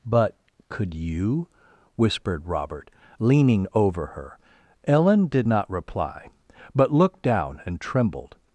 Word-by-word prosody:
"But 115 -3 +2 0.3
could 90 -6 -6
you?" 95 - -3 0.5
whispered 95 -7 -1
Robert, 90 - -6 0.3
leaning 120 -5 +4
over 100 -5 +1
her. - - -15 0.5
Ellen 180 +7 +5
did 130 -5 +1
not 105 -4 +1
reply, 90 -3 -7 0.5
but 135 +2 +4
looked 185 +5 +3
down 100 - -1
and 90 -1 -8
trembled. 120 -8 -3
110 Hz, 120 wpm, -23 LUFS, 90-135 Hz, 0.5 s, Ellen